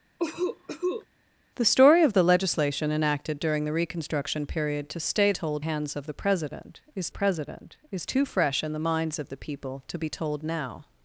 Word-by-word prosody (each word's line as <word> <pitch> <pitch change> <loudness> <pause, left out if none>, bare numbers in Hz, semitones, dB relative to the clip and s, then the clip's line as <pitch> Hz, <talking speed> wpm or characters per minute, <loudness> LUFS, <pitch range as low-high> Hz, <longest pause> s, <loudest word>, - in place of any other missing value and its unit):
The 240 - 0
story 290 +10 +9
of 285 -10 +5
the 185 -3 +6
legislation 165 -5 +2
enacted 150 -1 0
during 150 -1 0
the 150 - -2
reconstruction 155 -3 -2
period 150 -2 -3
to 170 - -6
stay 205 +5 +3
told 155 -5 -4
hands 150 -1 -3
of 145 -1 -6
the 150 - -7
President 170 -5 -3 0.2
is 185 - -2
President 180 -7 -3 0.2
is 185 - -4
too 275 +1 +1
fresh 155 - +1
in 155 - -4
the 155 - -4
minds 160 -1 -1
of 145 - -7
the 135 - -9
people 135 -2 -9
to 175 - -7
be 160 -1 -3
told 150 -2 -4
now. 155 -6 -5
155 Hz, 175 wpm, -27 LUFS, 150-175 Hz, 0.2 s, story